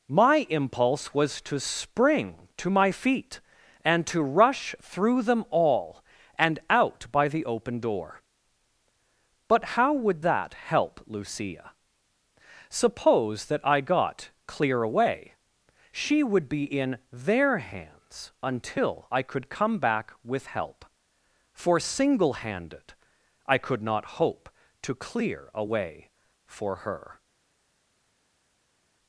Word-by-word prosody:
My 300 -4 +6
impulse 130 -3 0
was 145 0 0
to 145 - -5
spring 260 - 0
to 175 - -3
my 195 0 +5
feet 260 +7 -2 0.4
and 165 +1 +3
to 170 - 0
rush 215 - +4
through 225 +8 +1
them 235 -2 +2
all 165 -1 +2 0.3
and 160 -1 +3
out 225 - +3
by 145 +2 +4
the 160 +2 -3
open 120 +1 -5
door. 110 -5 -6 1.3
But 230 +1 +2
how 255 +5 +5
would 200 - 0
that 170 -1 0
help - - -1
Lucia? 100 -4 -9 1.0
Suppose 105 -2 +2
that 150 -1 -3
I 145 0 +5
got 135 - -1 0.2
clear 130 -5 0
away, 210 - 0 0.6
she 295 0 +2
would 195 - +1
be 150 -1 -2
in 135 -3 -3
their 230 - +2
hands 80 -6 -13
until 130 -2 -3
I 130 +1 0
could 135 0 -8
come 215 +1 0
back 110 -7 0
with 130 +2 -5
help, - - -8 0.7
for 175 -1 +2
single 230 - +2
handed 90 -9 -10 0.5
I - - +5
could 105 - -4
not 110 -1 -4
hope - - -1 0.3
to - - -4
clear - - -5
a 110 -1 -3
way 110 +2 -5 0.4
for - - -6
her. - - -10
150 Hz, 120 wpm, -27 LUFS, -, 1.3 s, My